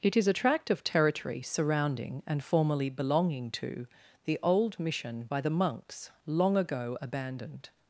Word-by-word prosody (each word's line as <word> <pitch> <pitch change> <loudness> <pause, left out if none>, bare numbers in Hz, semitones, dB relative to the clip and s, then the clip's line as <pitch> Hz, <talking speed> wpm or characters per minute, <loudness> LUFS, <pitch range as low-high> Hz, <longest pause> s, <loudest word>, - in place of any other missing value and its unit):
It 200 +3 +3
is 220 -3 +5
a 195 - +6
tract 255 - +2
of 200 - 0
territory 155 -5 +2
surrounding, 145 -3 -1
and 150 -2 -2
formerly 150 -2 +2
belonging 140 -1 0
to, 120 - -6 0.4
the 155 -1 -1
old 195 +4 +3
mission 120 -8 -4
by 140 - -1
the 155 - -1
monks, 175 +2 -2
long 180 +6 +3
ago 125 -10 -2
abandoned. 130 - -8
150 Hz, 150 wpm, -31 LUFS, 130-180 Hz, 0.4 s, a